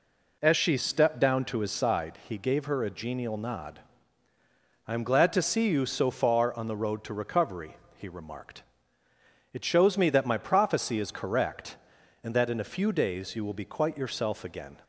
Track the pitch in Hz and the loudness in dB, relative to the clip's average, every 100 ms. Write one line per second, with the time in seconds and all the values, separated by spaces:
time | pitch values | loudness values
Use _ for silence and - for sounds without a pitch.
0 | _ _ _ _ 156 160 - 135 - - | _ _ _ _ 2 4 2 0 0 4
1 | 156 127 135 131 123 117 101 - 120 92 | 4 6 2 2 0 -2 -2 0 2 2
2 | 80 - - 104 123 143 143 139 107 87 | -2 -12 -8 -4 0 -2 0 -2 -2 -4
3 | 113 127 120 107 113 101 73 - - _ | -6 -4 -4 -4 -6 -6 -10 -14 -20 _
4 | _ _ _ _ _ _ _ _ - 117 | _ _ _ _ _ _ _ _ -6 -6
5 | 117 131 170 180 - 220 226 147 127 - | 2 4 4 2 0 0 2 2 0 0
6 | 131 - 123 117 120 117 113 107 110 107 | 0 2 2 4 2 -2 -6 -2 -2 -4
7 | - 104 101 175 156 90 78 - - - | -6 -8 0 0 0 -4 -12 -16 -20 -14
8 | 92 87 78 73 - - _ _ _ _ | -12 -10 -12 -14 -16 -20 _ _ _ _
9 | _ _ _ _ _ 120 - 170 190 196 | _ _ _ _ _ -8 2 6 6 6
10 | 175 135 127 110 - 190 214 139 - 110 | 4 4 4 -2 4 2 4 0 0 -2
11 | 101 - 95 117 85 - - - _ _ | -2 -6 -2 0 0 -4 -16 -18 _ _
12 | _ _ 117 117 120 113 101 - 208 160 | _ _ -2 0 2 -2 -4 -2 0 2
13 | 110 90 95 117 104 101 98 - 156 147 | 0 -2 -6 -6 -4 -6 -8 -2 -2 -2
14 | 127 - 110 104 90 87 71 71 | -8 -4 -4 -4 -8 -10 -14 -16